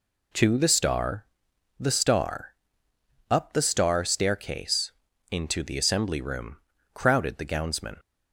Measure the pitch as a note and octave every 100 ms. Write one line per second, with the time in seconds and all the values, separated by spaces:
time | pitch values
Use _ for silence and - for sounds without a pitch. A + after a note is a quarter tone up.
0 | _ _ _ - A2 A#2+ D#3+ - D2 B1
1 | B1 G#2+ _ _ _ _ _ _ C3 -
2 | - G#2+ - - - _ _ _ _ _
3 | _ _ _ A#2 - D3+ - - E2+ F2
4 | F2 - G2 G2+ - - - - - _
5 | _ _ _ F2+ D#2 - D2+ C2+ - F#2+
6 | G#2+ D2+ C2 B1+ A1+ - _ _ _ -
7 | B2+ C3 D#2 - D2 D#2 D#2+ D2+ A1 -
8 | _ _ _